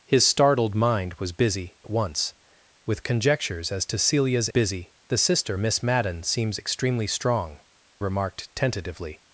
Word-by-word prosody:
His 130 -4 +6
startled 135 -7 +5
mind 110 -6 +1
was 95 -2 -6
busy, 95 -2 -1
at - - -17
once, 100 -9 -1 0.5
with 110 -2 -3
conjectures 115 - 0
as 95 -2 -1
to 110 - -4
Celia's 125 -4 +3
busy. 100 -6 -1 0.2
"The - - 0
sister 155 - +3
Miss 110 +3 0
Madden 120 -9 0
seems 110 +1 -1
extremely 125 -4 -1
strong," 100 -10 -1 0.4
remarked 95 -1 -5
tentatively. - - -5
110 Hz, 140 wpm, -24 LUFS, 95-120 Hz, 0.5 s, His